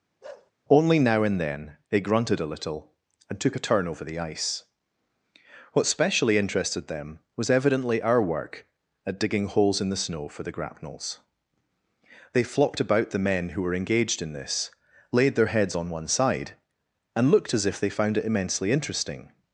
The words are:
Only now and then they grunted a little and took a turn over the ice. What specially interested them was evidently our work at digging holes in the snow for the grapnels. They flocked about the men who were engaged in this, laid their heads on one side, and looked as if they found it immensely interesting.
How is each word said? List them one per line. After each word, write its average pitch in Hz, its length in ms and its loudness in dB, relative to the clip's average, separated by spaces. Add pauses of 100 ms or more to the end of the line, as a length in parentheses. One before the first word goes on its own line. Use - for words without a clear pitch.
(680)
Only 160 300 6
now 113 240 4
and 101 160 0
then 76 380 -6 (140)
they 104 100 2
grunted 107 400 0
a 80 40 -2
little 76 460 -8 (380)
and 98 100 -8
took 135 180 0
a 127 60 -4
turn 98 260 2
over 80 180 -8
the 80 140 -8
ice. - 460 -6 (1080)
What 143 120 2
specially 135 520 2
interested 92 500 -2
them 76 320 -10 (160)
was 117 140 -2
evidently 127 500 2
our 117 220 4
work 78 440 -4 (400)
at 95 140 -6
digging 101 260 0
holes 101 360 2
in 95 80 -2
the 98 60 -4
snow 78 320 -6
for - 140 -14
the 80 100 -8
grapnels. 71 680 -10 (1120)
They 123 120 4
flocked - 360 0
about 107 320 2
the 101 80 -2
men 95 320 0
who 92 120 -4
were 90 120 -2
engaged 107 480 0
in 78 120 -8
this, - 360 -8 (400)
laid 127 240 4
their 113 120 4
heads 98 300 0
on 85 140 -2
one 80 200 -8
side, 87 440 0 (640)
and 127 160 4
looked 196 220 2
as 101 120 0
if 92 140 -2
they 101 100 0
found 107 280 0
it 107 80 -2
immensely 98 460 -2
interesting. 98 600 -4 (220)